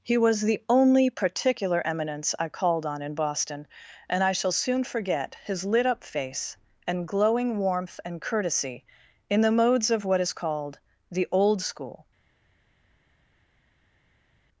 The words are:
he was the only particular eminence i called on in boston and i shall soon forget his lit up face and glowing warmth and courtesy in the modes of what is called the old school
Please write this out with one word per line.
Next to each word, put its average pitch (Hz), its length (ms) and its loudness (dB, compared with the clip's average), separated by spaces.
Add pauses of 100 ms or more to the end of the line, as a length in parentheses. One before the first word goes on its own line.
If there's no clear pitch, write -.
he 240 140 0
was 226 240 2
the 214 260 0
only 262 440 6
particular 185 720 0
eminence 156 540 -4
i 165 100 -2
called 165 380 0
on 147 160 -4
in 147 100 -6
boston 147 540 -4 (420)
and 185 140 0
i 190 80 2
shall 185 200 -2
soon 254 320 0
forget 180 520 -4 (100)
his 180 180 -4
lit 226 220 2
up 254 180 -2
face - 540 -6 (300)
and 180 200 -4
glowing 220 520 0
warmth 185 440 -2
and 175 160 -8
courtesy 156 640 -4 (460)
in 208 120 4
the 220 100 4
modes 233 400 4
of 214 120 0
what 190 160 2
is 180 140 0
called 151 460 -4 (320)
the 175 200 -2
old 202 300 4
school - 460 -10 (2500)